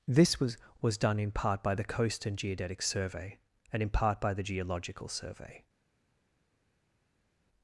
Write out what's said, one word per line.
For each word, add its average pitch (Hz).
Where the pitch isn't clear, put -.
This 147
was 120
was 110
done 107
in 104
part 101
by 98
the 101
Coast -
and 101
Geodetic 95
Survey 92
and 107
in 104
part 107
by 104
the 101
Geological 92
Survey. -